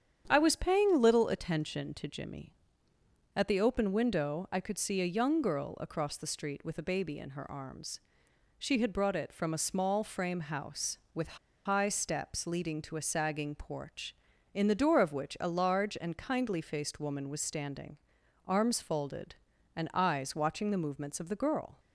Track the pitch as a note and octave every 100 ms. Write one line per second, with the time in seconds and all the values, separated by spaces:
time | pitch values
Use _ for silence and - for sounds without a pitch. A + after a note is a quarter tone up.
0 | _ _ - C#4 D#4 - F4 F#4+ G#4 E4
1 | A3+ A#3 A3+ - - D#3 D3+ D3 C#3+ D3
2 | D3 - - - - _ _ _ _ _
3 | _ _ _ - G3+ F#3+ A3+ B3+ G#3 G3
4 | A#3+ F#3 D3 D3+ F#3+ F#3 - G3+ - F#3+
5 | F3+ F#3+ C4 D#4+ A#3 C#3+ C#3 - - -
6 | D3 - D#3 - D3+ C#3+ D#3+ D#3+ D#3+ F#3
7 | E3 C#3+ - C#3 - C#3+ C3 - - -
8 | _ _ _ _ _ _ - C4+ A3+ F#3+
9 | G3+ E3+ C#3 - E3 D#3+ - F#3+ F#3+ G#3
10 | G#3+ - F3+ F3+ D3 D3 D3 D3 - -
11 | _ E3+ D#3 - _ _ - G3 G3+ G3
12 | - D3+ - - - E3+ E3 D3+ - D#3+
13 | - E3 D#3 D3 D3 D3 - C#3 C3+ -
14 | - - _ _ _ - G#3 G3+ D4 E4
15 | F3 C#3+ C#3+ - F3 E3+ F#3 F#3 G#3 -
16 | E3+ D#3+ - B3+ A#3+ F3 - D3+ D3 -
17 | D3 C#3+ C#3 D3 - D#3 C#3+ C3+ - D3+
18 | _ _ _ _ - F#3+ A#3 A#3 - D#3
19 | C#3+ - - - _ _ _ - D#3+ -
20 | F#3 C#3+ C3+ D#3+ D3+ - G#3 G3 D3+ C#3
21 | C#3+ - E3 G#3 C#4+ D4 - - _